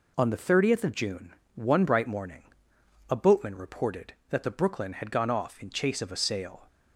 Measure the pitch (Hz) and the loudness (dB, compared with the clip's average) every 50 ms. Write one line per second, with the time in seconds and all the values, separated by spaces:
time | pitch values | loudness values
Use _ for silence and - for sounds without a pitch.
0 | _ _ _ - 127 117 107 - - - 180 185 190 220 233 220 - 160 107 - | _ _ _ 0 2 2 0 -2 2 4 4 6 6 4 2 2 0 -4 -2 -2
1 | 117 101 92 85 - 87 - _ _ _ _ - 113 113 143 180 190 147 123 113 | -4 -4 -6 -8 -12 -18 -20 _ _ _ _ -6 2 2 4 4 6 4 4 2
2 | 117 120 104 101 98 92 80 - _ _ _ _ _ _ _ _ _ _ _ _ | 2 0 -6 -6 -6 -8 -12 -18 _ _ _ _ _ _ _ _ _ _ _ _
3 | _ - 135 117 - 190 208 196 - 107 98 92 92 - - - 131 113 92 90 | _ -4 -4 4 6 6 6 6 4 -8 -8 -10 -14 -14 -4 -2 -2 -2 -2 -6
4 | - - - _ _ _ - 127 - 127 - - 175 196 190 - 104 95 - - | -14 -16 -20 _ _ _ -4 -2 -2 -4 -2 0 0 0 0 -2 -6 -6 -6 -8
5 | 110 110 - 120 117 113 123 107 87 - - - - 95 - - - 139 123 - | -10 -4 -2 0 0 2 0 -2 -2 -4 -10 -14 -14 -10 -6 -2 -2 -2 -2 -2
6 | 113 92 92 - - - 110 98 92 90 92 - - _ _ _ _ _ _ | -6 -6 -4 -4 -2 -2 -2 -4 -6 -8 -12 -18 -20 _ _ _ _ _ _